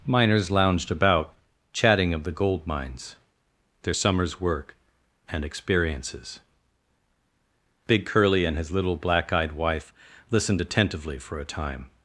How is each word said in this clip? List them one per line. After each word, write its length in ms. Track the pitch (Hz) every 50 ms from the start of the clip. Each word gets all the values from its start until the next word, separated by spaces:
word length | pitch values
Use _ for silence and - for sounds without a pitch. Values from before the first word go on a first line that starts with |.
| _
Miners 440 | 131 127 123 117 107 107 107 95 87
lounged 400 | 101 98 95 95 90 82 - -
about, 460 | 92 80 98 98 90 80 78 - _ _ _ _ _ _ _ _ _
chatting 380 | - - 113 107 95 92 87
of 120 | 85 80 76
the 80 | 76
gold 340 | 78 - 98 98 95 85 -
mines, 520 | 82 76 71 67 67 64 62 - - - _ _ _ _ _ _ _ _ _ _ _ _ _ -
their 100 | 90
summer's 480 | 82 - - 104 92 90 90 80 - -
work 380 | 92 87 80 69 - - - _ _ _ _ _ _ _ _ _ _
and 160 | - - 80 73
experiences. 960 | 76 - - - - 98 87 85 80 73 71 69 - - 60 - - - - _ _ _ _ _ _ _ _ _ _ _ _ _ _ _ _ _ _ _ _ _ _ _ _ _ _ _ _ _
Big 220 | - 113 104 98
Curly 380 | - - 110 104 98 95 95 87
and 120 | 82 80
his 140 | 80 82 78
little 260 | 90 95 92 92 87
black 360 | 80 - 90 85 85 82 -
eyed 220 | 95 85 80 76 76
wife 380 | 76 82 80 80 80 - - _ _ - - - - _ _
listened 320 | 113 107 - - 101 85
attentively 580 | 87 - - 117 104 95 - 85 76 78 71 69
for 200 | - - 82 76
a 80 | 71
time. 400 | - - - 76 71 67 65 65 - _ _